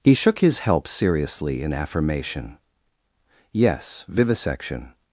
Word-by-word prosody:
He 135 - +9
shook 215 - +4
his 170 -6 +5
help - - +1
seriously 75 -6 -1
in 75 +1 -3
affirmation. 75 0 -4 0.9
"Yes, - - 0
vivisection. 120 -2 -1
80 Hz, 105 wpm, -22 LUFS, 75-120 Hz, 0.9 s, He